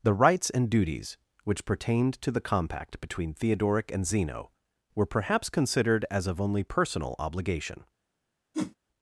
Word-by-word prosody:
The 110 -3 +5
rights 175 - +6
and 125 -1 +2
duties 100 - 0 0.3
which - - -2
pertained 120 +2 +1
to 140 - -1
the 120 -1 -1
compact 95 -7 -3
between 80 -3 -5
Theodoric 105 +2 +1
and 95 -2 -2
Zeno 95 -4 -1 0.5
were 105 - +3
perhaps 210 - +1
considered 120 - +3
as 100 -2 -1
of 95 0 -2
only 100 0 +1
personal - - -1
obligation. 85 +1 -4
105 Hz, 140 wpm, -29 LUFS, 95-115 Hz, 0.5 s, rights